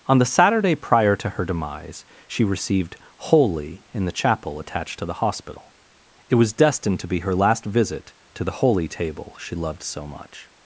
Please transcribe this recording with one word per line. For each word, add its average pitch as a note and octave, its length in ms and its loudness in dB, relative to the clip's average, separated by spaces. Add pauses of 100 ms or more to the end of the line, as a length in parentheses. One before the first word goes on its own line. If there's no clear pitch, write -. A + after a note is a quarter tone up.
On C3+ 100 6
the B2+ 80 6
Saturday G3 480 4
prior A2+ 440 4
to - 120 -4
her F#2+ 160 -4
demise D#2 600 -6 (220)
she - 160 0
received G2 540 -2 (200)
Holy F2 760 2
in G2 120 -2
the F2 60 0
chapel E2 480 -2
attached - 380 -8
to - 80 -6
the E2 160 -6
hospital. - 540 -6 (520)
It B2+ 80 2
was A2+ 180 4
destined C#3+ 480 2
to - 60 -10
be F2 120 -2
her F#2 160 -2
last G2+ 300 2
visit G#2 500 -2 (180)
to - 100 -8
the E2+ 160 -6
holy G2 280 2
table D#2 500 -8
she - 160 -12
loved D#2+ 300 -6
so D2 240 -10
much. - 420 -16 (160)